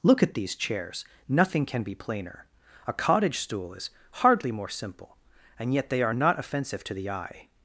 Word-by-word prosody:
Look 255 0 +8
at - - +3
these 95 -5 -3
chairs, - - -4 0.2
nothing 165 +1 +4
can 125 -3 -3
be 100 -1 -8
plainer; 100 -6 -8 0.4
a - - -1
cottage - - +3
stool 95 -4 -5
is 95 - -7 0.2
hardly 245 - +5
more 105 -4 -6
simple, - - -10 0.4
and 125 +4 -1
yet 140 -1 -1
they 125 -1 +2
are 110 -2 +2
not 155 +9 +4
offensive 130 -9 -5
to 105 - -6
the 95 0 -6
eye. 95 -3 -8
115 Hz, 190 wpm, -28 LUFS, 100-140 Hz, 0.4 s, Look